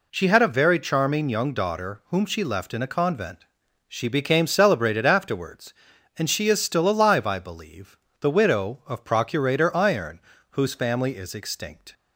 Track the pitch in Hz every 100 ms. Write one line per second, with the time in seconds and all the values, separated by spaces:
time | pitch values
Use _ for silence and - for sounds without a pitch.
0 | _ - 185 220 226 123 156 175 - 139
1 | 135 151 151 107 139 117 92 82 92 104
2 | _ 175 202 226 170 98 - 117 131 -
3 | 180 135 87 90 _ _ _ _ _ -
4 | 120 139 139 160 165 - 202 143 113 107
5 | 127 190 - 101 80 - - _ _ _
6 | _ - 165 - 214 208 - 170 175 214
7 | 214 165 107 95 90 82 80 82 95 _
8 | _ _ 147 165 214 110 98 131 - 120
9 | - 110 117 160 131 139 165 170 202 127
10 | 80 87 _ _ _ - 135 - 120 120
11 | 131 95 92 107 - - 90 - - _
12 | _